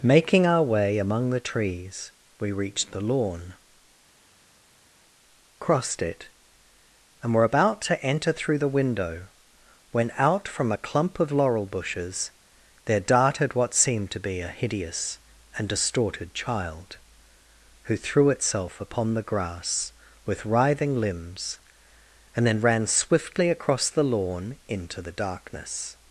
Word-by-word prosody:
Making 165 - +7
our 170 -1 +5
way 105 -5 +2
among 110 +5 0
the 125 0 0
trees, 95 -6 -5 0.3
we 105 -1 -3
reached 100 0 -2
the 95 - -7
lawn, 95 -8 -2 2.1
crossed - - 0
it, - - -6 0.9
and 120 -1 -1
were 115 0 +6
about 195 - +4
to 175 - 0
enter 155 +4 +1
through 155 -1 -1
the 140 -1 0
window 95 -10 -1 0.7
when 115 -1 +1
out 155 +9 +3
from 120 -8 -1
a - - +1
clump 150 - -2
of 165 -3 +1
laurel 130 -8 +2
bushes 90 -1 -5 0.5
there 105 -2 +2
darted 130 - +4
what 125 -1 0
seemed 110 -7 +5
to - - -6
be 95 -3 -5
a 90 - -7
hideous 90 -3 -4 0.4
and - - -4
distorted - - 0
child, 85 +3 -6 0.9
who - - -1
threw 145 -1 +4
itself 95 -8 -1
upon 110 +3 -2
the 110 -1 -2
grass 85 - -2 0.3
with - - -5
writhing 135 +4 +3
limbs 90 -4 -5 0.8
and 120 0 +3
then 110 -2 +3
ran 115 -1 +3
swiftly 170 - +3
across 145 -5 +1
the 155 -2 +2
lawn 100 -2 -2
into 95 -4 -7
the 85 -1 -11
darkness. 95 -2 -7
115 Hz, 135 wpm, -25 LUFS, 95-140 Hz, 2.1 s, Making